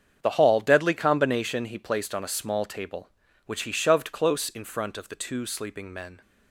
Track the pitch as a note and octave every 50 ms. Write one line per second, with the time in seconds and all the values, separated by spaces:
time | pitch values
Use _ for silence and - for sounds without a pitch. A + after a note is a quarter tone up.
0 | _ _ _ _ - A2+ - - D#3 B2 A2 A2 G#2+ - C#3+ D3 D#3+ E3+ D#3+ -
1 | - D3+ D3+ D3 C#3 C3 B2 A#2 A2+ - - A#2+ A#2+ A2 A#2 A2 - - A2+ G#2+
2 | G2+ - - G2 F#2+ - - - - G#2+ G#2 G#2 G#2 - - A2 F#2+ F2+ - F2
3 | G2 _ _ _ _ _ _ _ _ - A2 - - A2+ G#2+ - - D#3 D#3+ D#3
4 | - - - - D#3+ E3 D3 C#3+ - - - A2+ G#2+ - - A#2 G#2+ G#2 - G#2
5 | F#2+ - G#2 _ - - C3 B2 A#2+ A2 - - G#2+ G#2 G2+ G2+ G2 F#2+ F#2 F#2
6 | F2+ F2+ F2+ F#2 _ _ _ _ _ _